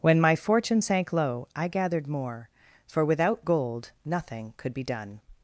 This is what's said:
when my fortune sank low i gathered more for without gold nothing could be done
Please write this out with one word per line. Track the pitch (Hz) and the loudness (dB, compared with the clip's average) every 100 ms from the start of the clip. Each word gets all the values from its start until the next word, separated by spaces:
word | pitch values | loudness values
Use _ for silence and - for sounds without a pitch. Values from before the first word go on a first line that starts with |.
when | 160 165 | 6 6
my | 160 | 6
fortune | 160 - 226 226 226 | 2 2 0 2 0
sank | - 190 180 | 2 -2 0
low | 170 143 120 135 | 0 0 -2 -8
i | - 175 | -8 -4
gathered | 185 185 170 143 | -2 -2 -2 -4
more | 147 127 117 117 _ _ _ - | -6 -6 -10 -16 _ _ _ -6
for | 160 | 0
without | 156 156 170 233 | 2 2 2 0
gold | - 165 123 117 - _ 147 | 0 0 0 -6 -10 _ -6
nothing | 170 - 113 110 - | -6 -4 -10 -10 -8
could | 135 | -8
be | 127 | -6
done | 131 117 101 104 - - | -6 -6 -8 -14 -20 -20